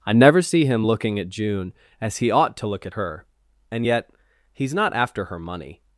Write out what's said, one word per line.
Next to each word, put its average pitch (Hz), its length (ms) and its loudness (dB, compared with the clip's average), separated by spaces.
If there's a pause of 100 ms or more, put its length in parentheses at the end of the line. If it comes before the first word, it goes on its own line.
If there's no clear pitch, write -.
I 104 80 0
never 143 280 8
see 170 240 0
him 117 220 0
looking 110 340 0
at 90 100 -6
June 98 440 -6 (260)
as 110 180 -6
he 117 140 0
ought 143 260 2
to 113 100 -8
look 101 180 -8
at 95 100 -12
her; 87 320 -8 (460)
and 117 160 -4
yet, 117 260 -2 (420)
he's 135 220 -6
not 202 220 -2
after 117 300 -2
her 90 120 -10
money. 82 440 -12 (160)